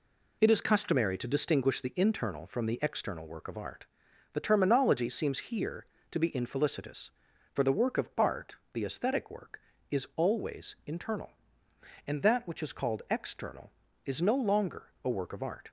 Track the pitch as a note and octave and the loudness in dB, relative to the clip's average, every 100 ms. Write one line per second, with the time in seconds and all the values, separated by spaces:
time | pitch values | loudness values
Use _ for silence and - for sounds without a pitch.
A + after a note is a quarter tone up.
0 | _ _ _ _ A3 A3 - G#3+ - C#3 | _ _ _ _ 6 6 4 2 4 2
1 | G#2 F#2+ B2 C#3 - D3 B2+ - B2+ - | 2 0 0 0 2 2 2 0 -4 2
2 | G3+ G#3 G#2+ D#2 E2+ B2 A2+ A#2+ D3+ - | 2 2 -4 -4 -6 -4 -2 0 -2 -2
3 | - E2+ D#2+ D#2+ - F2+ D#2+ - - _ | -4 -6 -8 -8 -8 -8 -8 -10 -20 _
4 | _ _ _ D3+ - G#3+ F#3 A#3+ B3 B2 | _ _ _ -6 2 4 6 4 4 2
5 | A#2+ - D3 C3+ - A3+ G#2+ D#2 - _ | 0 0 0 -2 -4 -4 -4 -6 -16 _
6 | _ - E3 B2+ B2 C3 C#3+ - - - | _ -2 0 0 -2 0 0 0 -6 -12
7 | - _ _ _ _ - C3+ D3 B3+ - | -12 _ _ _ _ 2 2 4 2 0
8 | B2 - G#3 C2 - - _ A#2 G2+ - | -2 0 0 0 -10 -20 _ -4 -4 -2
9 | D#3+ - - - - - _ _ _ C#3+ | -2 -2 -6 -16 -14 -20 _ _ _ -4
10 | - - F3 A3 F#2+ D2 - - - E3+ | -2 0 2 2 -4 -6 -12 -12 -10 -8
11 | - G#3 - _ _ _ _ _ - - | -4 -6 -8 _ _ _ _ _ -20 -16
12 | - D3 G3 A#3+ - D#3+ D3+ - B2+ A2 | -6 2 4 2 -2 -6 -6 -2 -2 -2
13 | - A3+ - - E2+ C#2 - _ _ _ | -2 -2 -2 -8 -8 -10 -16 _ _ _
14 | - C3 F3+ C4+ G#3+ G#3 G3 - - _ | -6 0 2 2 2 2 0 -6 -16 _
15 | C3 G#2 F2+ G2+ A#2 F2 - | -4 -2 -4 -6 -8 -8 -14